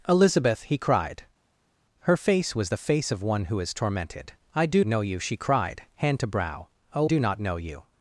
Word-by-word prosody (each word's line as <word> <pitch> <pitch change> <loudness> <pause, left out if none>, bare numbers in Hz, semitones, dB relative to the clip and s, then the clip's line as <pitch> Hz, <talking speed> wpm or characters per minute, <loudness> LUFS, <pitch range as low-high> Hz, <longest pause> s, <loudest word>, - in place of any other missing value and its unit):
"Elizabeth!" 180 - +5
he 145 - -1
cried. - - 0 0.8
Her 175 0 +4
face 185 -3 +1
was 105 -5 -2
the - - -1
face 150 -3 0
of 100 - -3
one 105 -3 -1
who 100 0 -2
is 90 -1 -4
tormented. 100 -7 -5 0.2
"I 160 +1 +3
do 195 +5 +4
know 110 -1 +1
you," 95 -3 -3
she - - -3
cried, - - 0
hand 145 -3 0
to 125 - -1
brow. 90 -8 -4 0.2
"Oh, 150 +2 +1
do 160 +1 +3
not 105 -6 0
know 95 -4 -3
you!" 85 -3 -10
110 Hz, 200 wpm, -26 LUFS, 95-155 Hz, 0.8 s, Elizabeth